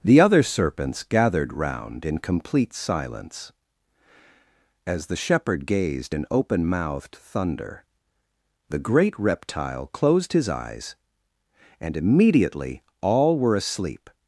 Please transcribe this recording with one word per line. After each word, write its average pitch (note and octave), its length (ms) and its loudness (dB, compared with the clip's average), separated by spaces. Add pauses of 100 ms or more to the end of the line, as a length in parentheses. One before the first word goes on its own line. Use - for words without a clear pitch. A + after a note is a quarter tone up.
The B2 160 8
other F#3 220 6
serpents C#2+ 640 -4
gathered G2 500 0
round B1 520 -8
in D#2 120 -4
complete F#2+ 560 -2
silence; B1+ 760 -8 (1400)
as F2 180 -4
the F2+ 100 -4
shepherd F#2 520 -2
gazed D#2+ 480 -2
in D2+ 180 -4
open G#2 340 0
mouthed E2 520 -4
thunder, - 680 -8 (840)
the D2 100 -6
great C3+ 400 0
reptile C#2+ 720 -4
closed F3 460 0
his D3 140 2
eyes, A#1 460 -8 (880)
and D#2+ 160 -6
immediately F2 840 2 (220)
all C#3 380 2
were A#2 160 2
asleep. - 520 -6 (180)